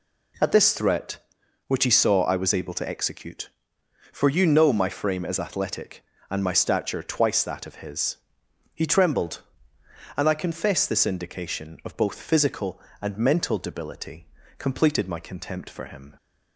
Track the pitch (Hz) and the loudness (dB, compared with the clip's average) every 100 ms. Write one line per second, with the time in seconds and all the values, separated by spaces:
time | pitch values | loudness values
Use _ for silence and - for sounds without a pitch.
0 | _ _ _ - 107 214 - - 107 87 | _ _ _ -2 4 6 4 2 2 2
1 | - - _ _ _ _ _ 131 131 - | -2 -16 _ _ _ _ _ 0 2 2
2 | 113 98 73 92 95 98 90 87 - 92 | 4 4 4 0 0 0 -2 -6 -6 -4
3 | - 92 85 - - _ _ _ _ _ | -6 -8 -12 -12 -16 _ _ _ _ _
4 | - - 143 151 180 151 160 107 92 - | -20 0 2 4 4 6 6 4 0 0
5 | 101 92 87 92 85 98 95 - - - | -2 -2 -2 -4 -4 -4 -4 -4 -10 -16
6 | _ _ _ 98 95 87 - 95 - 85 | _ _ _ -2 0 0 2 0 0 -6
7 | - - 113 - - 73 78 - 76 73 | -8 0 2 2 -4 -6 -10 -12 -10 -6
8 | - - _ _ _ _ _ - 156 - | -6 -6 _ _ _ _ _ -6 0 4
9 | 180 110 85 - _ _ _ _ _ - | 4 2 -2 -6 _ _ _ _ _ -20
10 | - - 151 156 170 165 208 175 - 110 | -10 0 0 2 -2 0 0 0 0 0
11 | 107 92 85 - 87 - 80 80 92 - | 0 -2 -6 -6 -6 -8 -10 -12 -12 0
12 | 104 - - 160 143 - 98 - - - | -2 0 2 2 2 0 -6 -6 -20 -6
13 | 101 98 120 165 - 101 95 80 76 76 | -6 2 2 2 0 -2 -2 -6 -8 -10
14 | - 82 - - - _ 139 135 156 143 | -12 -14 -18 -20 -20 _ -4 2 2 2
15 | 92 85 - 92 - 92 - - 69 71 | -2 -4 -6 -12 -8 -8 -8 -12 -12 -12
16 | 71 - _ _ _ | -16 -20 _ _ _